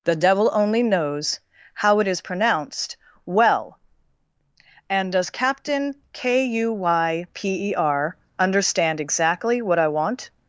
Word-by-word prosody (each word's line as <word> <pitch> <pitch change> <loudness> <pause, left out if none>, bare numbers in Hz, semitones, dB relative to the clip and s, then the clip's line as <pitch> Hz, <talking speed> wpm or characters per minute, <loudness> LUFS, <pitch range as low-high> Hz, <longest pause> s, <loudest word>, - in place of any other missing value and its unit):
The 170 - +2
devil 190 +6 +4
only 215 +2 +2
knows 155 -10 0 0.4
how 210 0 +4
it 215 - +2
is 185 -3 -1
pronounced." 185 -5 -1 0.3
"Well! - - +2 1.1
And 190 -1 -1
does 180 -3 0
Captain 280 +2 -2 0.2
K 255 -1 +1
U 230 -1 -1
Y 170 -4 0
P 195 0 -3
E - - -2
R 150 +3 0 0.2
understand 185 -4 +2
exactly 170 +10 +1
what 180 -7 0
I 160 -2 +4
want?" 155 - -3
190 Hz, 130 wpm, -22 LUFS, 165-225 Hz, 1.1 s, devil